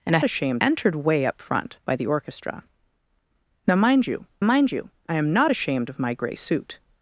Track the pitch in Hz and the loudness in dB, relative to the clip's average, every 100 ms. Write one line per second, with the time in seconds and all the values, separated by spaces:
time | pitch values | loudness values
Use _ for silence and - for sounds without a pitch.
0 | - 160 254 - 139 123 240 311 202 156 | 2 2 2 0 -2 0 0 2 0 0
1 | 147 156 127 - - 110 - - - 131 | 0 2 0 -4 -4 -4 -4 -12 -4 -2
2 | 117 147 - - - - _ _ _ _ | 0 -2 -4 -10 -10 -12 _ _ _ _
3 | _ _ _ _ _ _ - 185 226 269 | _ _ _ _ _ _ 2 4 4 4
4 | 233 113 - _ 208 269 277 127 - _ | 2 -4 -10 _ 0 2 2 -2 -8 _
5 | - 160 151 190 311 247 - 131 117 - | -4 -2 2 2 2 0 -2 -2 -4 -4
6 | 123 120 120 - - 156 - - _ _ | -4 -2 -6 -6 -4 -4 -4 -20 _ _